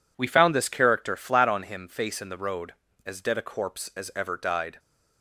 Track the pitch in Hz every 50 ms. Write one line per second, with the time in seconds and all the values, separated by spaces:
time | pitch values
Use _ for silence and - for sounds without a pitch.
0 | _ _ _ - 127 117 - 170 170 170 151 131 - - - - 131 123 113 -
1 | _ - 95 - - - 131 123 127 117 104 98 92 95 104 92 90 87 - -
2 | 113 107 - - 104 95 92 90 98 98 95 87 85 82 - _ _ _ _ _
3 | _ 98 98 95 _ 117 113 110 - - - - 101 92 _ - - - _ 95
4 | 95 - _ 98 98 92 90 90 - 92 87 85 82 82 - - _ _ _ _
5 | _ _ _ _